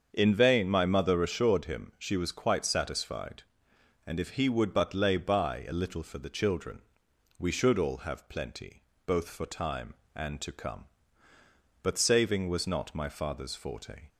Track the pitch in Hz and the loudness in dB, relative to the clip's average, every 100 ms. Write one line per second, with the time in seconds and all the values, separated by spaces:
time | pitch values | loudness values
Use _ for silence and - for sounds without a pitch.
0 | _ - 104 101 127 123 92 98 90 98 | _ 2 4 6 6 6 4 2 4 4
1 | 90 87 85 - 120 92 - 62 50 _ | 4 2 2 2 2 2 0 -10 -10 _
2 | - 95 85 - 117 95 - 85 76 73 | -4 -2 -2 -2 0 0 0 -2 -2 -6
3 | - 57 50 - _ _ _ _ _ _ | -6 -8 -10 -14 _ _ _ _ _ _
4 | - 82 90 - 135 113 104 98 87 95 | -6 -4 -2 0 2 2 2 2 0 2
5 | 101 92 90 101 78 60 50 85 92 85 | 2 2 2 2 2 -4 -6 -4 -2 -4
6 | 80 76 67 - 104 87 - 53 _ _ | -8 -10 -10 0 0 0 -4 -14 _ _
7 | _ _ _ _ 87 80 127 104 73 64 | _ _ _ _ -2 2 4 4 2 -2
8 | - 67 _ - 64 - 50 - _ _ | -8 -8 _ -8 -8 -10 -16 -20 _ _
9 | - 87 - - 80 - 80 65 58 - | 0 0 0 -10 -10 -6 -6 -6 -10 -16
10 | _ - 76 73 - - - 50 - _ | _ -8 -6 -6 -10 -8 -10 -10 -16 _
11 | _ _ _ - _ _ _ _ 113 - | _ _ _ -20 _ _ _ _ -4 0
12 | - 117 110 101 92 87 - 95 - 80 | 4 4 4 0 0 -2 0 -4 -4 -6
13 | 73 - 76 69 65 - 69 55 - - | -6 -4 -6 -4 -8 -8 -8 -10 -12 -16
14 | 76 | -18